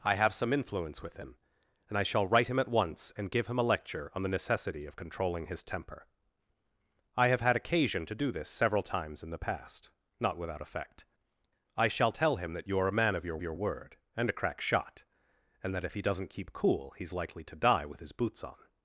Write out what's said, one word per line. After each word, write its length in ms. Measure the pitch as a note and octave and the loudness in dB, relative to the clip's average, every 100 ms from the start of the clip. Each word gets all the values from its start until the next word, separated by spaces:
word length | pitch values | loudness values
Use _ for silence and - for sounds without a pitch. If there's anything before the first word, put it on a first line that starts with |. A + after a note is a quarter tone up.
I 120 | G#2 | 2
have 180 | G2 A2 | 4 4
some 200 | - A#2+ | 4 0
influence 500 | C#3+ - G2 D#2+ D#2 | 0 0 -4 -4 -8
with 140 | E2+ - | -12 -12
him, 180 | C2+ - _ _ _ _ _ | -14 -16 _ _ _ _ _
and 80 | |
I 60 | G#2 | -2
shall 240 | G2 A2 | 2 2
write 240 | F#2+ A2+ B2 | 6 4 4
him 80 | B2+ | 0
at 140 | B2+ | 2
once 420 | A#2 F2 - - | 2 2 -2 -8
and 140 | - G2 | -6 -2
give 160 | A#2+ | -2
him 140 | A#2+ B2 | 0 0
a 100 | A#2+ | 2
lecture 420 | G#2 - D#2+ D2 | 2 0 -10 -8
on 80 | F#2+ | -4
the 120 | F#2+ | 0
necessity 520 | F#2 - A#2 - D2+ D2+ | 0 0 0 0 -6 -10
of 80 | |
controlling 500 | - E2+ - F#2 E2+ | -10 -12 -2 -2 -2
his 160 | D#2+ F2+ | -4 -8
temper. 460 | - F2+ - - - _ _ _ _ _ _ _ _ _ _ | -6 -8 -8 -14 -16 _ _ _ _ _ _ _ _ _ _
I 120 | - B2 | 4 4
have 140 | B2+ | 6
had 140 | A#2+ | 4
occasion 520 | A#2 - E3+ C3 F#2 D#2+ | 2 2 2 2 0 -4
to 80 | |
do 160 | A2 C#3 | -2 -2
this 180 | E2 D2+ | -2 -4
several 320 | - A#2 G2+ | 2 4 4
times 400 | - F#2+ D#2 D2+ | 2 -2 -2 -8
in 80 | E2 | -8
the 80 | E2 | -6
past, 540 | - E2 - - - _ _ _ | -4 -4 -8 -16 -16 _ _ _
not 180 | A2 E2 | -2 -2
without 240 | E2+ D2+ | -6 -6
effect. 440 | D2+ - - - - _ _ _ _ _ _ - | -8 -8 -8 -14 -20 _ _ _ _ _ _ 0
I 100 | A2+ | 2
shall 240 | - A#2 | 4 2
tell 280 | - D#3 G#2+ | 4 2 2
him 160 | E2+ | -2
that 140 | E2+ F#2 | -6 0
you 100 | F#2+ | 2
are 100 | F#2+ | 4
a 60 | |
man 200 | G#2 A2+ | 4 2
of 120 | F#2 E2 | 2 -2
your 120 | D#2+ | -4
your 120 | E2+ | -4
word, 440 | D#2+ G2+ C#2 - - _ - | -2 -2 -4 -10 -20 _ -2
and 140 | A#2+ | -2
a 60 | - | 0
crack 260 | F2+ - | -4 -2
shot, 420 | - G#2 - - _ _ _ _ _ _ | 0 0 0 -16 _ _ _ _ _ _
and 140 | F#2+ F#2 | -4 -2
that 80 | |
if 120 | F2 G#2 | -2 -2
he 60 | |
doesn't 280 | G2+ F#2 F#2+ | 0 0 -4
keep 240 | - F#2 | -8 -10
cool 400 | - G3+ E2+ C2+ - | 0 2 2 -2 -10
he's 160 | F2 | -6
likely 320 | F2+ E2+ - | -4 -4 -6
to 120 | E2 D#2+ | -12 2
die 280 | A#2 G2+ | 4 4
with 160 | D2 C#2+ | 0 -10
his 140 | D#2 | -14
boots 280 | - A#2 - | -2 -4 -2
on. 240 | C#2 - - _ | -12 -14 -20 _